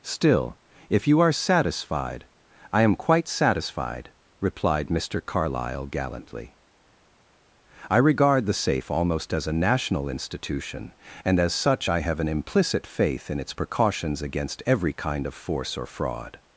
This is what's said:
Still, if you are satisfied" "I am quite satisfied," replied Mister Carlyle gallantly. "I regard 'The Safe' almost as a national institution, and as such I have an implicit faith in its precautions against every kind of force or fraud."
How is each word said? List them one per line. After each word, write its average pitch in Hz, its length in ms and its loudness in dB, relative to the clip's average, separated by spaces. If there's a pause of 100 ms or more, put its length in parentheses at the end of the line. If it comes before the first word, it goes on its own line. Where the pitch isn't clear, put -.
Still, 78 560 2 (320)
if - 180 2
you 147 120 6
are 170 120 6
satisfied" 76 920 0 (480)
"I 107 80 6
am 110 140 6
quite 165 320 2
satisfied," 73 840 -2 (280)
replied 80 500 0
Mister 82 320 -2
Carlyle 67 640 -2
gallantly. 60 720 -10 (1300)
"I 101 100 6
regard 139 480 4
'The 104 60 0
Safe' 67 380 -2
almost 82 420 0
as 80 140 -2
a 78 60 -2
national 87 560 0
institution, - 840 -8 (300)
and 92 160 4
as 87 160 2
such - 340 0
I 85 120 2
have 80 200 -2
an 80 80 0
implicit 80 600 0
faith 76 420 -2
in 73 100 -4
its - 140 -8
precautions 80 720 -2
against 73 440 -6
every 87 280 2
kind 73 340 -4
of 69 80 -6
force - 440 -6
or 62 100 -6
fraud." 58 500 -6 (180)